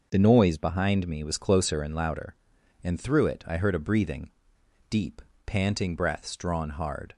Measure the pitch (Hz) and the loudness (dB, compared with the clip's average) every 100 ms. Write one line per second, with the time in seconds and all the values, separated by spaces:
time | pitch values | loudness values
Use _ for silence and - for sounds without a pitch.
0 | _ 95 104 120 92 78 85 90 98 98 | _ 4 6 8 6 2 -4 -2 0 0
1 | 90 76 76 - - 95 - 78 73 78 | -2 -6 -6 -6 2 2 4 -4 -4 -4
2 | 80 - - _ _ _ _ _ 90 87 | -4 -4 -10 _ _ _ _ _ -4 -4
3 | 120 147 95 - - 82 101 87 78 107 | 0 2 2 -2 -6 -2 0 -2 0 0
4 | 82 69 - _ _ _ _ _ _ 110 | 0 -6 -12 _ _ _ _ _ _ -2
5 | 87 - - _ - 104 98 101 95 82 | -2 -10 -20 _ -6 -2 0 0 -4 -2
6 | 87 76 - - 90 82 76 71 78 69 | -2 -2 -10 -8 -4 -4 -4 -6 -6 -6
7 | - | -12